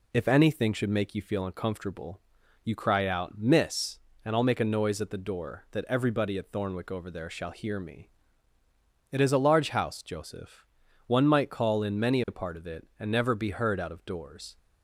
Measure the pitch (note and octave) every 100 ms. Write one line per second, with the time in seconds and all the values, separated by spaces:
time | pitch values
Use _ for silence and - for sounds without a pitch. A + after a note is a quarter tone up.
0 | _ B2+ A2+ C3+ D#3 - A2 G#2 G#2+ G#2
1 | G2+ G#2 - G2+ F#2 - A2+ G#2+ G2+ F#2
2 | E2 G#2 _ _ _ _ - G#2+ - G2
3 | G2 F2+ F2+ G2+ A2 D#3 F#2 - - -
4 | _ - A2 A2+ B2 A#2+ A2 G#2+ G#2+ G#2
5 | G#2 G2 F#2+ F#2 D#2 - _ G#2+ - B2+
6 | A#2+ A2+ G#2 F#2+ - G#2 G2 F#2 F2 F#2+
7 | F2 E2+ E2 - F2 - A2 G#2 E2+ -
8 | - _ _ _ _ _ _ _ _ _
9 | _ C3+ C#3 C#3 C#3 D#3+ C#3 A#2 E2 -
10 | - E2+ - E2 D#2+ - _ _ _ _
11 | - B2 C#3+ D3 C3 - A2+ G#2+ G#2 G2+
12 | A#2 C3+ A2 - F2+ E2 E2+ D#2+ - _
13 | G#2+ A2+ A#2+ A2 G#2+ F#2 A2+ F#2+ E2+ -
14 | - F2+ C#2+ D2 - - _ _